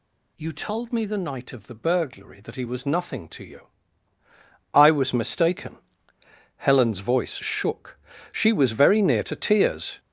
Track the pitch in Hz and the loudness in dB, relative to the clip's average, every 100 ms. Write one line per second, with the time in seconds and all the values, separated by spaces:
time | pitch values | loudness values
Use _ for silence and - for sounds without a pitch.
0 | _ _ _ _ 156 156 - 220 240 233 | _ _ _ _ -8 -6 -6 -6 -2 -2
1 | 208 208 170 135 - 113 - 110 160 180 | -2 -4 -4 -6 -8 -14 -12 -6 0 0
2 | 147 98 95 104 113 127 120 120 143 165 | 0 -8 -18 -16 -10 -6 -4 -4 0 -2
3 | 175 120 82 - 95 - - _ _ _ | -2 -10 -10 -14 -14 -16 -20 _ _ _
4 | _ _ _ _ _ _ _ 143 151 151 | _ _ _ _ _ _ _ 6 6 6
5 | 131 120 110 - 170 180 - - _ _ | 0 0 -2 0 0 0 -10 -16 _ _
6 | _ _ _ - _ _ - 139 117 95 | _ _ _ -20 _ _ 2 4 4 0
7 | 101 127 85 - - - 175 - - - | 0 0 0 -8 -6 -4 -4 -4 -14 -20
8 | _ - - - 220 196 127 110 147 220 | _ -20 -12 -2 0 4 2 4 4 4
9 | 190 113 - 147 - 214 135 80 - - | 2 2 -2 -8 2 4 4 0 -10 -12
10 | _ | _